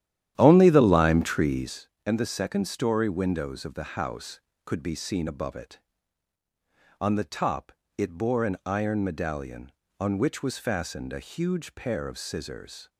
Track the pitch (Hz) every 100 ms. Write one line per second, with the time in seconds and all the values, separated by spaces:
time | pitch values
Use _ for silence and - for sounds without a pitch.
0 | _ _ _ - 127 180 185 147 107 85
1 | 80 82 80 - 76 65 65 - - _
2 | - 110 117 - 95 202 185 - 117 110
3 | 110 87 92 82 71 65 80 67 76 -
4 | 69 58 - - _ _ - 92 78 78
5 | - 92 80 69 69 64 60 - _ _
6 | _ _ _ _ _ _ _ _ _ _
7 | 101 104 95 - 147 69 - _ _ -
8 | 98 85 113 123 113 92 92 101 107 107
9 | 98 80 82 76 67 62 64 _ _ _
10 | 101 98 147 - 135 - - 95 85 76
11 | 65 71 - - 175 180 - - 127 98
12 | 69 64 - 85 69 60 50 - -